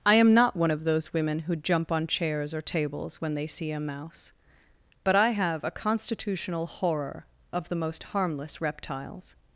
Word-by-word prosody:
I 210 +1 +9
am 225 0 +9
not 240 -1 +7
one 165 -2 +3
of 155 0 -2
those 160 0 +1
women 155 -1 0
who 170 +2 -2
jump 165 +1 0
on 160 0 +1
chairs 155 -3 0
or 155 - -3
tables 150 -2 -3
when 155 -2 -2
they 145 0 -3
see 155 0 -4
a 150 - -4
mouse, 150 +2 -7 0.7
but 190 0 +4
I 215 +4 +7
have 175 -8 0
a 160 - -1
constitutional 205 -5 -2
horror 160 -5 -3 0.3
of 175 -1 -3
the 175 - -2
most 160 -1 -3
harmless 155 -7 -2
reptiles. 150 -3 -6
160 Hz, 180 wpm, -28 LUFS, 155-180 Hz, 0.7 s, I